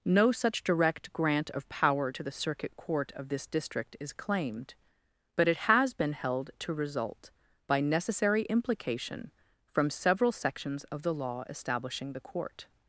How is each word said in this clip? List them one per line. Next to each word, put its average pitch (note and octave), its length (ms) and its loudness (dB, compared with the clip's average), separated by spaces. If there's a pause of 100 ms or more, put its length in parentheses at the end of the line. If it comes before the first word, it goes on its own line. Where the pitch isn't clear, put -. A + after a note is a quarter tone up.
No G3+ 280 8
such - 320 0
direct E3 500 2
grant D3+ 380 2
of - 180 -8
power C#3 420 2
to C3+ 140 -10
the C3+ 80 -6
circuit - 460 -6
court D3+ 340 -2
of C#3 160 -10
this C#3 180 -4
District - 540 -4
is D3 140 -10
claimed, C3+ 600 -4 (640)
but E3+ 120 4
it E3 200 0
has B3 240 4
been D3 220 -2
held C3+ 460 -4
to - 120 -6
result C#3+ 600 -4 (360)
by C#3 140 4
necessary G3+ 640 2
implication - 880 -2 (340)
from D3 240 2
several G3+ 420 2
sections - 540 -6
of D3 160 -8
the E3 120 -2
law B2+ 360 -4
establishing C3 640 -6
the C3 80 -10
court. - 460 -10 (200)